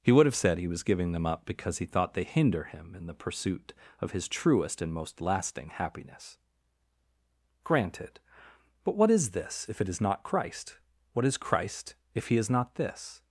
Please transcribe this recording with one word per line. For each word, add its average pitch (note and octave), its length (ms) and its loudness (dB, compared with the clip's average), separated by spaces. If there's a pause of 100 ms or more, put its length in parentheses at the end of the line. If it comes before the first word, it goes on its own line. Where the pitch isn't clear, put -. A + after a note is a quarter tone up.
He B2 80 6
would C#3+ 140 10
have C3+ 100 0
said F2 220 2
he F2 100 -4
was E2+ 160 -4
giving F2+ 280 2
them E2+ 140 -2
up D#2+ 200 -2
because - 320 -6
he A#2 80 -4
thought F#2 280 -2
they F2+ 100 -4
hinder F#2+ 420 2
him E2 300 -14
in F2+ 100 -12
the E2+ 80 -10
pursuit - 600 -4 (260)
of - 120 -4
his F#2 160 -4
truest F#2+ 540 2
and E2 120 -4
most D#2+ 280 -8
lasting F#2 480 -2
happiness. - 680 -10 (1300)
Granted, - 560 0 (640)
but - 120 0
what G#3+ 160 6
is E3 200 4
this - 380 -6
if G#2+ 100 -8
it G2 80 0
is F2+ 140 -4
not G2 220 0
Christ? - 560 -4 (340)
What A#2+ 120 2
is C3+ 120 2
Christ - 580 -2 (200)
if - 140 -4
He A#2 80 6
is A2 120 2
not B2 260 0
this? - 440 -6 (120)